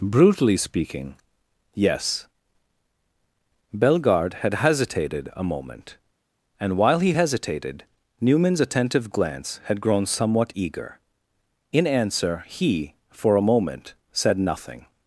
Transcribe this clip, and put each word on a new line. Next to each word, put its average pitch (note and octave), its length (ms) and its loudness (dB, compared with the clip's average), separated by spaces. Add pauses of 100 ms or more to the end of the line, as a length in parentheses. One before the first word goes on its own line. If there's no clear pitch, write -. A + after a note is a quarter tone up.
"Brutally A#2+ 540 4
speaking, C#2 560 -6 (640)
yes!" - 500 -2 (1500)
Bellegarde G#2+ 680 2
had G2+ 180 -2
hesitated F2 800 -2
a F#2 80 -6
moment, C2+ 560 -8 (600)
and G2 160 -2
while A#2+ 220 4
he F3+ 160 2
hesitated A2+ 720 -4 (380)
Newman's D#3+ 400 4
attentive B2 500 0
glance D2+ 540 -4
had G2+ 160 -4
grown G2+ 240 2
somewhat A2+ 480 0
eager. E2 460 -8 (720)
In D#3+ 160 2
answer G2 580 -2
he E2+ 480 -4 (160)
for G#2 260 2
a G2+ 120 4
moment F#2 460 0 (180)
said G2+ 260 0
nothing. D2+ 460 -4 (220)